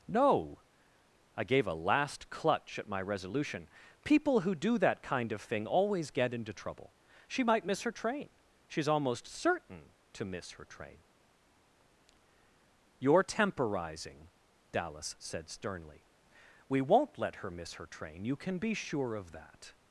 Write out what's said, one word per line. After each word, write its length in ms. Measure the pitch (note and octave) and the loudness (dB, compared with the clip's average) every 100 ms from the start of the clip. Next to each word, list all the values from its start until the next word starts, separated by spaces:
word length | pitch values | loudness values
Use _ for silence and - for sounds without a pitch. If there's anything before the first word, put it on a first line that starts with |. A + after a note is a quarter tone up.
| - | 0
"No!" 540 | G3+ C#4 A#2+ D2+ - _ _ _ _ _ _ _ | 4 6 6 0 -12 _ _ _ _ _ _ _
I 80 | - | -6
gave 240 | G#2 C3 G#2 | 2 4 4
a 80 | |
last 560 | D#2+ F2 B2+ C#3+ - - | -2 2 2 2 -6 -12
clutch 480 | - D#3+ B2 - - | 0 2 2 0 -12
at 100 | - | -6
my 120 | G2 | -4
resolution. 680 | F#2+ G2+ F#2 B2+ D3 - D#2 - - _ | -2 -4 -2 -4 -4 -8 -12 -20 -20 _
"People 380 | - D4 D4+ B3 | 2 4 6 2
who 140 | F3 | 2
do 240 | E3 F#3 A#3 | 0 2 4
that 240 | E3+ A2 | 4 2
kind 280 | - C3+ A#2 | -2 -2 0
of 100 | G#2+ | -6
thing 260 | - A2 G#2+ | -2 -4 0
always 420 | D3+ G3+ F#3+ D3 | 2 2 0 -2
get 240 | - B2 | 0 0
into 200 | A#2+ A2 | 0 -8
trouble. 420 | G2 F2 - - _ _ - - | -8 -10 -10 -16 _ _ -20 -6
She 160 | - | -2
might 220 | A#3 A3 | 2 2
miss 180 | E3+ F#3+ | 2 -2
her 80 | - | -4
train. 380 | - A3+ C#4+ - _ _ _ _ | -4 -4 -4 -10 _ _ _ _
She's 200 | - D3 | -2 2
almost 400 | D3+ C3+ A#2+ - | 2 2 -2 -6
certain 680 | - E4 F4+ _ F2+ C#2+ _ _ | 0 2 2 _ -18 -18 _ _
to 120 | - | -8
miss 280 | G2 F2+ - | -6 -6 -10
her 120 | - | -18
train." 380 | D2+ - C#2 D#2 _ _ _ _ _ _ _ _ _ _ _ _ _ _ _ _ _ _ _ _ | -18 -16 -16 -18 _ _ _ _ _ _ _ _ _ _ _ _ _ _ _ _ _ _ _ _
"You're 260 | B2+ F3 | 6 6
temporizing," 1120 | F#3+ - G3+ - A#2+ G2 E2 D#2+ D#2+ C#2 E2 _ _ _ _ | 6 2 2 2 0 0 -4 -8 -14 -16 -20 _ _ _ _
Dallas 460 | A2 E2+ D2+ - - | -4 -4 -8 -12 -12
said 300 | - F2+ D#2 | -8 -8 -8
sternly. 560 | - A2 F#2 D#2 D2 _ _ _ - - - _ | -8 -6 -6 -10 -20 _ _ _ -20 -20 -20 _
"We 140 | C3+ | 0
won't 340 | C3+ A3+ D4 - | 6 4 4 -2
let 200 | G#2 - | -6 -4
her 140 | G2+ | -10
miss 240 | F2 E2 | -8 -10
her 120 | - E2 | -12 -14
train; 400 | - E2 D#2 A2 | -12 -12 -6 -4
you 100 | C#3+ | -4
can 220 | F#3+ F#3 | -4 -4
be 160 | A3+ | -2
sure 400 | G#3+ - D3 B2+ | -4 -4 -2 -2
of 180 | G#2+ F2 | -4 -8
that." 420 | D#2+ - - - _ _ | -14 -16 -20 -20 _ _